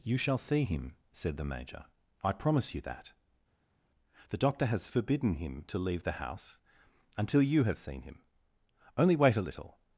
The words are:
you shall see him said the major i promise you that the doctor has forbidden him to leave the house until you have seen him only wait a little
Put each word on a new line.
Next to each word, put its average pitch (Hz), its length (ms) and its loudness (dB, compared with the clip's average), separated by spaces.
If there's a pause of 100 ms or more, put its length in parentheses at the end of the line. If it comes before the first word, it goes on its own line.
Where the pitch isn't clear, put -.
you 120 140 0
shall 131 220 0
see 147 240 2
him 71 340 -2 (160)
said 78 240 -2
the 73 80 -4
major 64 440 -8 (360)
i 95 80 2
promise 151 420 0
you 73 80 -4
that - 300 -10 (1160)
the - 80 -4
doctor 139 300 2
has 110 240 0
forbidden 123 460 0
him 71 320 -6
to 101 100 -4
leave 90 260 -2
the 87 160 -4
house 71 400 -10 (560)
until 110 260 2
you 139 220 4
have 101 140 0
seen 67 240 -8
him - 200 -16 (760)
only 175 180 6
wait 135 220 6
a 101 40 0
little - 380 -10 (180)